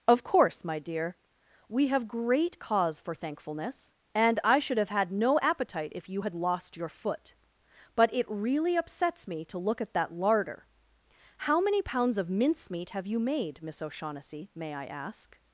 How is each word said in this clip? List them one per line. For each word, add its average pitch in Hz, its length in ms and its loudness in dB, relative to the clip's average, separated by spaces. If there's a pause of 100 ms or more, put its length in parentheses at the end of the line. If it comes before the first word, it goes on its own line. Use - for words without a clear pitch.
Of 240 160 6
course, 247 420 4
my 160 140 -2
dear, 165 360 -4 (540)
we 262 180 4
have 254 200 0
great 240 520 0
cause 175 400 2
for 165 160 -6
thankfulness, 151 800 -8 (200)
and 226 300 4
I 254 160 6
should 269 180 0
have 208 120 2
had 196 220 0
no 233 300 2
appetite 233 540 -2
if 135 140 -10
you 190 140 -4
had 196 120 -6
lost 175 420 -2
your 165 120 -6
foot; - 460 -8 (640)
but 226 180 6
it 247 160 0
really 277 480 0
upsets 339 500 -2
me 165 160 -6
to - 140 -10
look 202 240 -2
at 202 100 -6
that 165 220 -2
larder! 190 520 0 (760)
How 302 200 2
many 403 220 2
pounds 247 340 0
of 180 140 -2
mincemeat 190 600 -2
have 190 140 -6
you 220 140 -2
made, 226 420 -4
Miss 156 200 -8
O'Shaughnessy, 151 760 -10
may 160 180 -8
I 139 120 -8
ask?" 147 520 -10 (160)